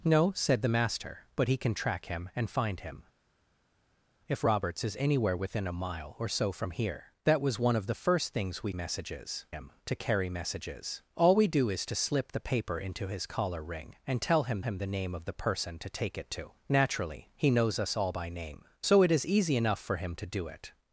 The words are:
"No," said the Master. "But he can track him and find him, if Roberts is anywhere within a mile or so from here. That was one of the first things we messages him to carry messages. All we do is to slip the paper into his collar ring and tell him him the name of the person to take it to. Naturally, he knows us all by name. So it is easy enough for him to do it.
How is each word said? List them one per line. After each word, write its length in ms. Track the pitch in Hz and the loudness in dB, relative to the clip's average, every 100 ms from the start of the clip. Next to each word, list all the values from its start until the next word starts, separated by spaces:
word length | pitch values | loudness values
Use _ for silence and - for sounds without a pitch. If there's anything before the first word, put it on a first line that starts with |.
"No," 280 | 160 156 175 | 6 6 4
said 320 | 190 - 123 | 2 2 4
the 120 | 113 | 4
Master. 520 | 117 117 - 76 - - | 2 2 -2 -8 -12 -8
"But 120 | - 131 | 0 2
he 100 | 131 | 2
can 180 | 127 | 2
track 320 | - - 87 - | 0 -2 -2 -4
him 240 | 85 92 | -6 -4
and 140 | - 117 | -2 0
find 300 | - 113 92 | 0 0 -2
him, 240 | 80 67 - _ _ _ _ _ _ _ _ _ _ _ - | -8 -12 -18 _ _ _ _ _ _ _ _ _ _ _ -6
if 160 | 147 | 0
Roberts 400 | - 107 92 - | 2 2 0 -2
is 100 | 113 | -6
anywhere 400 | - 143 139 104 | -2 2 2 2
within 320 | 90 95 110 95 | 0 -2 -2 -4
a 60 | |
mile 420 | 87 90 82 73 - | -4 -4 -6 -10 -6
or 100 | 113 | -4
so 240 | - 101 | 0 -2
from 180 | - 95 | -2 -6
here. 400 | - 107 - - _ | -2 -2 -4 -12 _
That 160 | - 156 | 2 4
was 180 | 139 117 | 2 2
one 160 | 120 | 2
of 120 | 117 98 | 2 0
the 120 | 113 | -2
first 340 | - 180 - | 2 2 0
things 300 | 117 95 85 | -4 -4 -4
we 80 | 101 | -4
messages 720 | 90 85 - 82 76 52 - - | -4 -4 -6 -6 -10 -8 -12 -10
him 160 | 78 67 _ | -12 -12 _
to 100 | - | -6
carry 340 | - - 104 92 | -4 0 2 2
messages. 720 | 87 85 87 - 69 - - _ | -2 -4 -6 -8 -10 -10 -12 _
All 180 | - 170 | 4 6
we 140 | 196 208 | 6 4
do 220 | 151 120 | 4 2
is 160 | 92 | 0
to 100 | - | -2
slip 380 | 110 - 143 - | -4 0 -2 -2
the 100 | 110 | -8
paper 340 | - 123 - 85 | -2 -2 0 -4
into 300 | 92 90 95 | -4 -6 -6
his 180 | 98 | -6
collar 380 | - - 98 85 | -6 -2 -2 -2
ring 320 | 78 80 - - | -6 -8 -10 -12
and 160 | - 127 | -4 -4
tell 220 | - 165 | 2 2
him 200 | 120 104 | 2 -2
him 200 | 107 92 | -2 -2
the 80 | 95 | -2
name 280 | 98 92 | -2 -2
of 100 | 87 | -4
the 80 | 82 | -6
person 460 | - 117 92 - 85 | -4 -2 -2 -4 -8
to 100 | - | -10
take 280 | - 110 - | -6 -6 -6
it 120 | - | -8
to. 200 | - 78 _ - | -8 -10 _ 0
Naturally, 640 | 139 135 - 85 71 - _ | 2 2 0 -6 -6 -16 _
he 140 | 147 | 4
knows 280 | 120 113 107 | 4 4 2
us 160 | 98 | -2
all 160 | 110 95 | 0 -2
by 220 | 87 85 | -2 -6
name. 340 | 85 80 71 - _ | -8 -10 -12 -20 _
So 220 | - 202 | 4 6
it 80 | 180 | 8
is 160 | 156 - | 4 4
easy 280 | 202 165 | 2 4
enough 240 | 127 113 98 | 2 2 0
for 180 | - 90 | -2 -2
him 180 | 90 | -2
to 120 | 85 90 | -6 -6
do 200 | 101 80 | -4 -6
it. 260 | 64 - _ _ | -10 -18 _ _